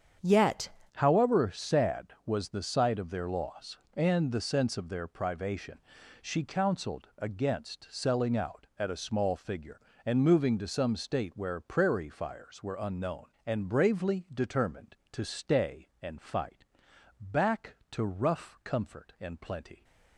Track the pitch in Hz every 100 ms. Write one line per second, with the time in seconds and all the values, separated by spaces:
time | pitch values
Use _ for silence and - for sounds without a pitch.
0 | _ - 180 208 185 - - - - -
1 | 143 180 240 220 107 - - 151 107 62
2 | - - - 107 98 104 - 135 123 107
3 | 87 92 87 92 67 - - - _ -
4 | 170 175 147 117 - 143 123 - 85 90
5 | 85 - 92 85 95 98 - - _ -
6 | - - - 170 143 190 196 180 - 76
7 | - - 107 95 135 101 - - - -
8 | 135 123 120 117 80 - _ - 101 87
9 | - 104 101 90 - 92 73 - _ _
10 | 113 123 143 170 139 110 98 - 123 107
11 | - 139 95 - 95 85 - - 190 110
12 | 76 - 76 - - - 101 95 104 92
13 | 92 80 - _ - 110 95 123 196 196
14 | 190 196 180 123 123 139 104 73 - -
15 | _ - 110 - - 143 78 65 - _
16 | 90 78 - 101 82 _ _ _ _ -
17 | - _ 98 113 202 226 - - _ -
18 | 107 92 139 165 - - - 123 98 -
19 | - _ 90 82 - 87 - - _ _
20 | _